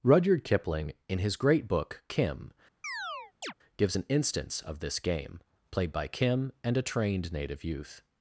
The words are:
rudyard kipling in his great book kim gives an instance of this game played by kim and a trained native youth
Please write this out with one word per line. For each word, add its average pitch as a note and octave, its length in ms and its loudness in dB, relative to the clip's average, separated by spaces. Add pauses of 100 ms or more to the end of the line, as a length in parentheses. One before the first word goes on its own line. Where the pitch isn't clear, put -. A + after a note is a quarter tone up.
rudyard F3 400 6
kipling D#2 500 0 (160)
in F#2+ 80 0
his F#2+ 180 0
great C#3+ 320 4
book - 420 -2
kim - 440 -2 (1300)
gives G2 180 0
an F#2+ 140 -2
instance C3+ 540 -2
of D#2 180 -10
this D#2 220 -6
game E2+ 400 -4 (280)
played F2 220 0
by D2+ 160 -4
kim B2+ 460 0 (100)
and A#2+ 140 2
a C3 40 2
trained G2 520 -2
native C#2+ 320 -6
youth D2 380 -6 (180)